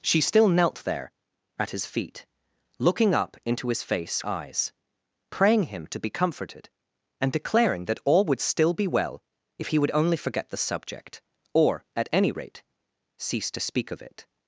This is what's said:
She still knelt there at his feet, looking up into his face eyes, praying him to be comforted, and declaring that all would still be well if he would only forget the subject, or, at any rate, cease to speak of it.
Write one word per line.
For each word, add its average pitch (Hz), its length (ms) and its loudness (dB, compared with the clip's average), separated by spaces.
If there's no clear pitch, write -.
She - 200 2
still 220 260 6
knelt 175 360 4
there 71 280 -4
at 104 100 -2
his - 160 -6
feet, - 400 -6
looking 185 340 4
up 104 320 0
into 120 240 -2
his 117 140 -2
face - 420 -4
eyes, 80 500 -6
praying 208 340 4
him 92 240 -8
to 110 100 -10
be 107 120 -4
comforted, - 600 -4
and 135 100 2
declaring 151 540 0
that 110 200 -2
all 175 200 4
would 147 160 0
still 160 320 2
be 196 140 -2
well 87 360 -2
if - 100 -6
he 151 100 2
would 143 120 2
only 160 260 2
forget - 320 -4
the - 80 -8
subject, - 640 -8
or, 123 320 2
at 117 160 -2
any 175 220 2
rate, 73 300 -10
cease - 320 -4
to - 100 -8
speak - 300 -4
of 85 100 -8
it. - 260 -18